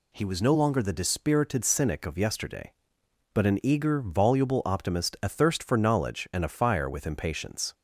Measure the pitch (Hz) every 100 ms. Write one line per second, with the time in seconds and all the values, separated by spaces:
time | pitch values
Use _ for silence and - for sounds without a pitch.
0 | _ - 98 90 120 156 147 135 98 87
1 | 90 - 147 151 147 127 - - 135 76
2 | - 78 107 - - 50 50 _ _ _
3 | _ _ _ 113 101 98 131 147 151 147
4 | 110 80 107 135 135 131 - 95 - 87
5 | 87 - 98 - 156 160 - 120 110 110
6 | 64 - - 92 78 - 120 92 67 73
7 | 80 76 82 76 - - - _